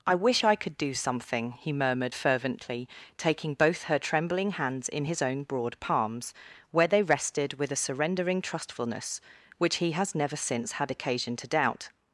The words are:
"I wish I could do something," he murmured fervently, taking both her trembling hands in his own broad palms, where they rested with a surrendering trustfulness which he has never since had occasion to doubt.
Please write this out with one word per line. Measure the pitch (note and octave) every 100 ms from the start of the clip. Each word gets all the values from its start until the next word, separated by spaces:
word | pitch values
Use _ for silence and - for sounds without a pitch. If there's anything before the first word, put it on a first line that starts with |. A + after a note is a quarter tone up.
| -
"I |
wish | F3+ A3 A#3+
I | A3
could | G#3+ F#3+ D3
do | C#3+
something," | B2+ - B2 - A#2+ A#2
he | B2 D#3+
murmured | C#3+ C3+ B2+ B2+
fervently, | - D3 C3 C3 B2 - A#2+ B2 - - -
taking | E3 D3+ D#3
both | C#3+ D#3+ F3
her | - C#3+
trembling | - D#3 E3 F3+ G3
hands | E3+ C3+ C3 -
in | D3+
his | C#3+ E3+
own | C3 C3+
broad | C#3+ C3 A#2+ -
palms, | - C#3+ A2 A#2 - - - - _
where | E3 E3+
they | G3+
rested | F3+ C#3+ - - C#3+
with | C3+ C#3
a | C#3
surrendering | - C3+ D#3 F#3 F3 F#3
trustfulness | - D#3+ - - A#2 A2+ - - - - _ -
which | E3+ -
he | E3+
has | D#3 G3
never | D#3+ C#3+ D3+
since | - A#2+ A#2
had | - C#3+
occasion | C3 D3 B2 - A#2+
to | B2+
doubt. | D#3 B2+ - - _ _